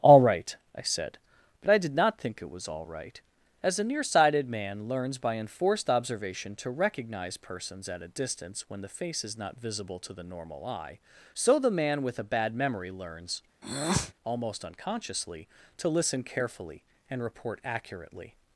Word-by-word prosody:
"All 145 -1 +15
right," 125 - +4 0.2
I - - -9
said; - - -1 0.4
but - - -2
I 210 - +11
did 165 -8 -2
not 220 +8 +5
think 120 -5 -6
it - - -10
was 90 0 -8
all 80 +1 -8
right. 80 -1 -12 0.4
As 185 0 +3
a 205 - +2
nearsighted 155 - +5
man 105 -1 -5
learns 130 +1 -2
by 115 -2 0
enforced 180 - +1
observation 105 -5 -1
to 125 +4 -6
recognize 115 - -2
persons 95 +1 -9
at 90 - -7
a 85 - -11
distance 105 -3 -5
when 100 - -10
the 100 - -10
face 170 -6 -3
is 110 0 -7
not 105 +3 -9
visible 105 -5 -5
to 95 - -10
the 90 -2 -13
normal 85 -2 -12
eye, - - -7 0.4
so 260 +5 +7
the 260 -4 +4
man 150 -6 +1
with 125 -1 -2
a - - -5
bad 110 +1 0
memory 120 -9 -1
learns, 85 -2 -7 0.8
almost 115 -3 -4
unconsciously, 220 +5 -5 0.3
to 175 - 0
listen 155 -6 +2
carefully 125 -3 -5 0.3
and 130 -3 -5
report 115 - -6
accurately. - - -8
115 Hz, 170 wpm, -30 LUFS, 95-145 Hz, 0.8 s, All